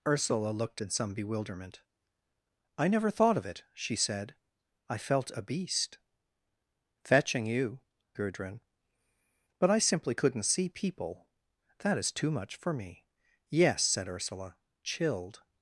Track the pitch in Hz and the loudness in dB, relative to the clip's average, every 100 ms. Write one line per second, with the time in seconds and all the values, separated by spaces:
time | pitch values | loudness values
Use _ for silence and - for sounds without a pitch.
0 | 151 147 - 120 107 110 113 - 101 - | 2 2 2 0 0 -2 -4 -4 -6 -2
1 | 107 101 104 110 107 90 92 - _ _ | -2 -4 -4 -4 -4 -8 -10 -16 _ _
2 | _ _ _ _ _ _ _ - 165 220 | _ _ _ _ _ _ _ 0 2 4
3 | 214 - 226 180 98 - _ - - 113 | 2 4 6 6 -2 -10 _ -10 -4 -2
4 | - 101 104 - _ _ _ _ - 110 | 0 -2 -6 -12 _ _ _ _ -8 -6
5 | - 139 - - 101 147 180 - - - | 2 0 0 -10 -6 -6 -2 -4 -4 -10
6 | _ _ _ _ _ _ _ _ _ _ | _ _ _ _ _ _ _ _ _ _
7 | - 139 - 127 110 120 127 131 _ _ | 4 4 6 -2 0 0 -2 -6 _ _
8 | _ - 101 - 95 110 _ _ _ _ | _ -6 -6 -4 -10 -10 _ _ _ _
9 | _ _ _ _ _ _ 185 214 - 170 | _ _ _ _ _ _ 2 4 2 2
10 | - 120 139 120 98 - 180 - 190 - | -2 2 2 2 -2 -2 -2 -2 -6 -4
11 | 82 - _ _ _ _ _ _ 202 147 | -8 -8 _ _ _ _ _ _ -2 0
12 | - - 151 143 92 - 180 143 92 92 | -2 -2 -2 -2 -6 -6 -4 -4 -6 -16
13 | _ _ _ _ _ 147 170 101 - - | _ _ _ _ _ 4 4 4 0 0
14 | 95 90 - 95 92 - _ _ - - | -2 -6 -6 -8 -10 -14 _ _ -10 -2
15 | 165 101 90 - _ _ | 0 0 -6 -14 _ _